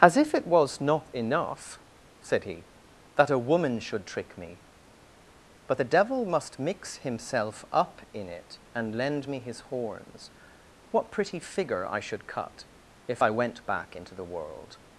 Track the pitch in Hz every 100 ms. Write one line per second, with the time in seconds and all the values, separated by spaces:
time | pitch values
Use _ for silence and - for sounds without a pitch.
0 | 175 196 302 302 - 170 139 - 143 151
1 | - 123 113 156 110 139 - - - -
2 | - - - 113 101 85 - - - -
3 | - - 143 135 120 170 147 113 - 107
4 | 92 - 92 - 85 92 - - - -
5 | - - - - - - - 131 127 160
6 | 208 262 208 160 - - 143 202 - -
7 | 135 113 - 123 107 - - 156 175 -
8 | - 110 92 85 - - - 120 110 110
9 | 135 147 131 135 120 117 - 127 113 90
10 | - - - - - - - - - 226
11 | - - 196 - - - 180 95 92 104
12 | - 104 - - - - - - - -
13 | - 120 117 110 120 - - 95 - 87
14 | 87 95 87 87 78 60 - - -